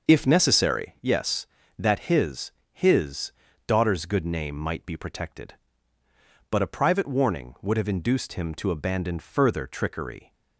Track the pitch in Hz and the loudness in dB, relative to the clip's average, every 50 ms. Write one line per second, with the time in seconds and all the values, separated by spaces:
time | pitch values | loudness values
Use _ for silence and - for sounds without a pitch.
0 | _ - 160 143 - 135 147 180 - 147 - - 98 80 62 53 50 - _ _ | _ 6 6 6 6 4 4 6 6 4 4 4 2 2 0 -2 -4 -10 _ _
1 | - 127 107 76 - - - - - _ _ _ _ _ _ - 95 107 104 - | 0 0 0 0 0 -4 -6 -6 -8 _ _ _ _ _ _ -2 0 0 0 0
2 | - - 170 156 98 76 65 - - - _ _ _ _ _ - - 185 170 104 | 0 0 2 2 2 0 -4 -10 -14 -14 _ _ _ _ _ 2 4 4 4 4
3 | 78 71 69 - - - _ _ _ _ _ _ _ - 110 110 117 110 98 85 | 2 -2 -8 -10 -12 -12 _ _ _ _ _ _ _ 0 2 2 4 2 0 -2
4 | 80 87 104 98 80 85 85 80 78 73 71 73 76 80 82 - _ - 82 - | -2 -2 -2 -2 0 -2 -4 -4 -4 -6 -6 -4 -4 -4 -4 -6 _ -10 -10 -8
5 | - 87 - - 87 - _ - 58 - - _ _ _ _ _ _ _ _ _ | -8 -10 -8 -8 -10 -10 _ -16 -16 -16 -18 _ _ _ _ _ _ _ _ _
6 | _ _ _ _ _ _ _ _ _ _ - 101 98 - - - 139 156 180 190 | _ _ _ _ _ _ _ _ _ _ 0 0 0 -2 0 0 2 2 2 0
7 | - - 127 135 139 113 90 71 64 62 65 _ - 95 110 110 98 104 98 90 | -2 -2 0 2 2 2 0 -2 -8 -12 -16 _ -2 -2 0 0 0 0 -2 0
8 | 80 113 131 131 - - - 92 85 82 78 - - 98 85 76 - 92 92 92 | 0 0 0 0 -2 -6 -6 -4 -4 -4 -4 -2 -2 -2 -2 0 -2 -2 -2 -2
9 | 87 87 85 82 - - - - 139 123 - - 67 - - - 113 92 - - | -2 -2 -4 -6 -8 -6 0 2 2 2 2 0 -8 -8 -4 -4 -4 -4 -4 -6
10 | 71 62 57 50 - _ _ _ _ _ _ | -8 -8 -10 -14 -18 _ _ _ _ _ _